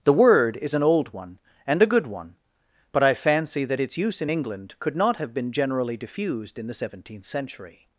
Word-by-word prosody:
The 145 - +6
word 140 - +6
is 150 0 -2
an 150 - +1
old 150 -6 +3
one 90 -2 -14 0.3
and 145 +7 +1
a - - +9
good 235 +1 +1
one, 85 -1 -13 0.6
but 140 - +2
I 135 0 +7
fancy 150 0 +1
that 135 0 -3
its 135 +3 -2
use 200 +2 0
in 155 -1 -2
England 105 - -5
could 155 0 -4
not 215 +6 +2
have 150 -7 -7
been 125 -2 -4
generally 130 -4 -2
diffused 115 - -7
in 115 0 -9
the 120 - -7
seventeenth 100 -1 -5
century. 140 -3 -6
135 Hz, 210 wpm, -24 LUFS, 115-155 Hz, 0.6 s, a